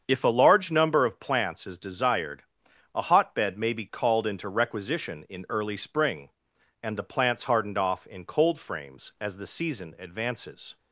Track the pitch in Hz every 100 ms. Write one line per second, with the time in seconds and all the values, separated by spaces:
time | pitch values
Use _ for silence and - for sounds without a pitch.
0 | - 131 127 120 143 202 175 156 160 151
1 | 123 - - 131 95 87 101 90 98 90
2 | 127 107 76 71 _ _ _ _ _ -
3 | - 175 - - 104 95 113 113 101 -
4 | 120 113 107 98 101 101 117 107 101 165
5 | - 78 78 92 92 110 104 104 - 151
6 | 151 78 69 _ _ _ _ _ 110 104
7 | 98 - 123 120 - 117 104 101 92 92
8 | - 95 87 - 165 156 - 82 69 67
9 | - _ 104 95 98 - 165 113 82 -
10 | 90 92 120 123 - 67 - - _